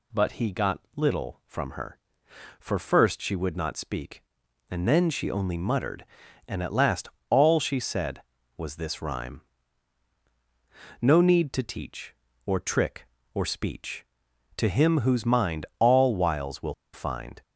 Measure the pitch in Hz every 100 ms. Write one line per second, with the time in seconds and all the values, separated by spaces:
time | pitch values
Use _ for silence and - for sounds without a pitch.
0 | _ 107 101 - 113 92 101 92 _ -
1 | 151 90 62 - _ - 69 - 55 -
2 | _ _ _ - - - - 98 - 175
3 | 110 - - 95 90 82 78 - - 92
4 | 71 - _ _ _ _ _ 90 92 156
5 | 175 - - 101 92 85 95 131 62 50
6 | - - - - - 92 90 110 135 92
7 | - _ _ 127 156 165 - 131 - 101
8 | 76 67 _ _ _ - 78 78 80 -
9 | 78 64 62 67 _ _ _ _ _ _
10 | _ _ _ _ _ _ _ - - -
11 | 123 165 180 175 156 - 120 - 69 -
12 | - _ _ _ - 95 - - 82 -
13 | - _ _ 101 90 - 92 60 - -
14 | _ _ _ _ _ - 107 92 160 160
15 | 120 123 117 120 92 80 - _ 117 131
16 | 131 98 87 76 69 65 78 - _ -
17 | 78 60 57 57 _